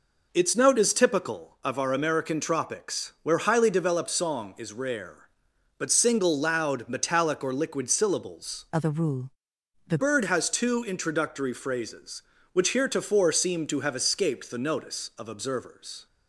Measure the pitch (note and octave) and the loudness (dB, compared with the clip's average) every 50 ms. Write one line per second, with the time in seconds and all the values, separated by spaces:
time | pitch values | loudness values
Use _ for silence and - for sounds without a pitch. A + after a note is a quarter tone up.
0 | _ _ _ _ _ _ _ F3 F3 F3+ - G#3+ B3+ C4+ C4+ A3+ G3+ - - - | _ _ _ _ _ _ _ 2 2 2 4 6 6 6 8 6 2 2 4 4
1 | B3 A3+ G3+ F3+ - - A2 F2 D#2+ - _ _ - C#3 B2 C#3 C3+ C3 C3 C#3 | 4 4 4 -2 -2 -4 -10 -10 -12 -18 _ _ -6 -4 -2 0 0 0 0 0
2 | D3+ D#3+ D#3+ D#3+ D#3 - E3 D3+ C3+ - E3 D#3 C3 - A2 F2 - - - - | 0 0 0 0 0 -2 -4 -4 0 0 0 0 0 -4 -8 -12 -10 -8 -8 -8
3 | - - _ _ _ D3+ E3 D3+ - G#3 A3+ A#3+ A#3 A3+ F3 F#3 E3 F3+ F3 E3+ | -8 -10 _ _ _ 0 0 2 2 2 4 4 4 4 2 2 0 2 0 0
4 | D3+ - - - F3 E3 D3 B2 G#2+ F#2+ F#2 - A#2 G#2 G#2+ A2+ C3 C3 A#2+ G#2+ | -2 -2 -2 -2 0 0 -2 -4 -6 -10 -12 -12 -12 -12 -8 -8 -6 -4 -4 -6
5 | F#2 F2 D2+ - - _ _ _ _ _ _ _ _ _ _ _ - - - - | -8 -12 -16 -20 -20 _ _ _ _ _ _ _ _ _ _ _ -2 2 2 4
6 | - A#3+ A#3+ A3 F#3 F3 D#3 C3+ D3 D#3+ E3 E3 D#3+ D3 C3+ B2 A2+ A#2+ B2 B2+ | 4 4 4 4 4 2 2 2 2 2 2 2 2 0 -2 -2 -4 -6 -6 -4
7 | - - E3+ E3+ E3+ D#3 C#3 - - C3+ B2+ C3+ E3 D#3+ - C#3 B2 A2+ - - | -2 2 4 4 4 2 0 -2 -2 -4 -2 -2 -2 -2 -2 -6 -2 0 2 2
8 | G#3+ G#3 E3 B2 G#2+ F#2+ E2+ - - - - - - _ - D#3+ D3+ D#3+ D3 D#3+ | 2 2 2 0 -2 -8 -14 -12 -12 -12 -12 -12 -10 _ -2 0 0 0 0 0
9 | E3+ D#3 C3+ B2+ B2+ C3+ _ _ _ _ _ _ _ _ _ _ _ - E3 C#3+ | 0 0 0 -2 -6 -10 _ _ _ _ _ _ _ _ _ _ _ -2 0 0
10 | C4+ C#4+ D4 C#4+ G#3+ - F#3 E3+ - - - - A#3 B3 A#3+ A#3+ A#3 G#3 F#3 F3 | 2 4 4 2 2 2 2 2 2 0 -2 0 0 0 0 0 -2 -4 -6 -4
11 | - D#3+ D3+ D#3+ D#3 C#3+ - - C#3 C3 A#2 - - C#3 B2+ B2 A2+ G2+ F#2 D#2+ | -4 -2 0 0 -2 -2 -4 -4 -4 -4 -4 -6 -6 -4 -4 -4 -6 -8 -12 -18
12 | C#2 - - - _ _ _ _ _ _ _ F#3 F3+ - - B3 C4+ C4 - F#3+ | -16 -16 -16 -16 _ _ _ _ _ _ _ 0 0 2 2 2 0 2 0 -4
13 | - - G3+ G#3 F#3 D#3+ D3 - - F3+ F3+ E3 D#3 - D3+ C#3 B2 D3 B2 B2+ | -2 2 2 4 4 4 2 2 0 0 -2 -2 -2 -2 -4 -2 -2 -2 -4 0
14 | - - - - G3 D#3+ A#2+ - - - B2+ A#2+ B2+ D#3 D#3 A#2 - - - - | -2 -2 0 0 0 -2 -2 -4 -8 -10 -8 -6 -4 -2 -4 -4 -4 -8 -10 -10
15 | - - _ - A2+ A2 G#2+ G2+ G#2 C3 C3 A#2+ - - - - - - - - | -10 -10 _ -12 -12 -12 -10 -8 -6 -4 -4 -4 -6 -10 -20 -18 -16 -16 -16 -16
16 | - _ _ _ _ | -18 _ _ _ _